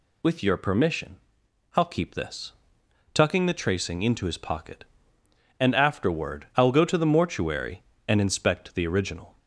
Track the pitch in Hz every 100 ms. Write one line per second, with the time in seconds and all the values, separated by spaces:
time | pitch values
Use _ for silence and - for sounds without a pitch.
0 | _ _ 160 165 98 87 - 98 160 -
1 | - - _ _ _ _ _ - 170 -
2 | 82 - - - - _ _ _ _ _
3 | _ - 151 190 180 165 - 92 - 87
4 | 110 117 92 80 - 80 - - - _
5 | _ _ _ _ _ _ 127 127 147 -
6 | 95 80 73 73 - - 127 135 165 175
7 | 160 151 170 - 82 73 60 - _ _
8 | - 104 98 - 101 90 - - 82 95
9 | 95 82 - _